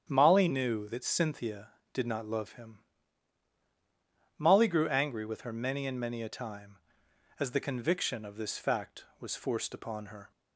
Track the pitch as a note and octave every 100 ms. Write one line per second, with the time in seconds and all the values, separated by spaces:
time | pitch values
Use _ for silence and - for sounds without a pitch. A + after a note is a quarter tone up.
0 | - C3+ D3+ G3 F3+ C3+ B2+ A2 G#2 A#2+
1 | - - D#3+ D3 A#2 G#2 G#2 _ _ -
2 | A#2+ A2 G#2+ A2 G#2+ - A2+ G#2+ _ _
3 | _ _ _ _ _ _ _ _ _ _
4 | _ _ _ _ D#3 G3+ A3+ E3 D#3+ C#3
5 | D3 A#2 G#2+ G#2+ B2 A2+ B2+ C#3 C#3 B2+
6 | A#2+ A#2 A2+ - A#2 G#2 G2+ G2 _ _
7 | _ _ _ - C3 C3 - B2+ B2 F3+
8 | - A#2 G#2+ G#2 G#2+ - - A2+ G2+ -
9 | - _ A#2 - - A2+ - B2 A#2+ G#2+
10 | G#2 G#2+ G2 _ _